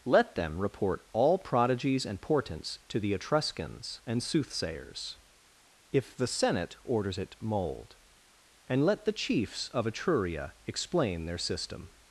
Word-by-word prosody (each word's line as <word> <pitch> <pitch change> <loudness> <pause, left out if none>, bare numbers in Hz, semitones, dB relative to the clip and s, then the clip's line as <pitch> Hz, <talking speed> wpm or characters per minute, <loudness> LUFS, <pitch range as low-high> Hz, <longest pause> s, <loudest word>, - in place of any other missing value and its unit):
Let - - +6
them 80 -1 -2
report 100 +1 -1
all 185 - +6
prodigies 130 -3 +3
and 100 -4 -5
portents 130 - -1
to - - -1
the 100 -1 0
Etruscans 150 +3 -1
and 120 0 -1
soothsayers, 140 +1 -2 0.7
if - - +1
the - - +1
senate - - +1
orders 100 -3 0
it; 95 - -7
mold 105 -5 -3 0.7
and 130 +3 +4
let 210 +2 +3
the 215 - +4
chiefs 215 +5 0
of 120 -5 0
Etruria 85 -9 0
explain 105 - 0
their 85 +1 -5
system. - - -4
120 Hz, 135 wpm, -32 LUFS, 95-145 Hz, 0.7 s, Let